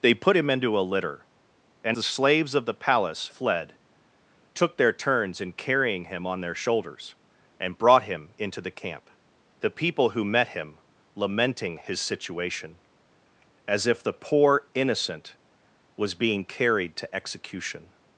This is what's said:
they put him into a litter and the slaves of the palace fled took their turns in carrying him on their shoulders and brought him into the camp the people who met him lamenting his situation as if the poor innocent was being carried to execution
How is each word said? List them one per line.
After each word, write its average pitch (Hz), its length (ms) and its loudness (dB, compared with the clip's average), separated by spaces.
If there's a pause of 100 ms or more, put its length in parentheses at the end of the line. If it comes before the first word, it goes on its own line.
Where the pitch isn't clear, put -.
they 120 140 6
put 185 220 4
him 147 120 2
into 127 280 2
a 95 100 2
litter 87 400 -4 (560)
and 113 140 0
the 113 100 -2
slaves 143 520 2
of 131 100 2
the 113 80 -2
palace 101 580 0
fled 87 500 -4 (760)
took 175 220 0
their 120 160 6
turns 110 480 0
in 90 120 -6
carrying 120 520 0
him 90 220 -8
on 92 140 -4
their 87 140 -6
shoulders 95 600 -4 (440)
and 90 200 -6
brought 123 240 8
him 85 360 -8
into 104 220 -6
the 92 120 -8
camp - 360 -12 (540)
the 147 80 0
people 151 400 0
who 107 160 -2
met 113 240 0
him 78 300 -10 (360)
lamenting 104 600 -2
his 90 240 -8
situation 87 760 -8 (880)
as 104 220 0
if 117 160 0
the 101 100 -2
poor 143 600 4
innocent 127 640 -2 (580)
was 101 200 -2
being 107 280 0
carried 104 540 0
to - 180 -10
execution - 800 -10 (240)